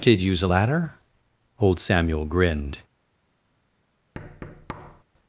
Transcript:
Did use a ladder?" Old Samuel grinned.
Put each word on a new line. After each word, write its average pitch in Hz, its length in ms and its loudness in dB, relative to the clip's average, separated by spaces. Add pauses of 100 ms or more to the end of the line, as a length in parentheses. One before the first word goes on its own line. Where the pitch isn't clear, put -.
Did 113 180 4
use 92 220 0
a 95 60 0
ladder?" 113 480 0 (640)
Old 92 200 2
Samuel 82 480 0
grinned. 76 520 -2 (2500)